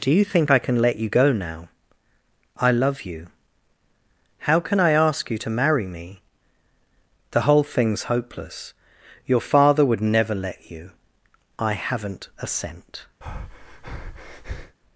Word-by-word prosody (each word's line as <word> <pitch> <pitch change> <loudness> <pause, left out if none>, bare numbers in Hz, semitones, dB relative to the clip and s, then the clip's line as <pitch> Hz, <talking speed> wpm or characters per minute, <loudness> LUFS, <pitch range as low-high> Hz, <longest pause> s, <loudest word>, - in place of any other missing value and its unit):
"Do - - -1
you 190 +8 +4
think 170 -7 +1
I 140 -2 +6
can 125 -1 -2
let 120 -1 +2
you 110 -1 -4
go 135 +6 +4
now? 85 -6 -7 0.9
I 125 - +2
love 135 +3 0
you." 85 -2 -11 1.2
"How 160 +3 +4
can 200 +4 -2
I 170 -4 +4
ask 155 0 +2
you 115 - -4
to 115 - -7
marry 125 -2 +1
me? 90 +2 -14 1.1
The - - +2
whole 150 0 +4
thing's 115 -6 -1
hopeless. 120 0 -6 0.5
Your 125 -2 +2
father 145 +2 +4
would 115 -6 0
never 110 0 +1
let 95 -2 -9
you. 85 +2 -15 0.7
I 110 -1 -1
haven't 100 0 -6
a - - -8
cent." - - -7
120 Hz, 135 wpm, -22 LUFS, 100-145 Hz, 1.2 s, I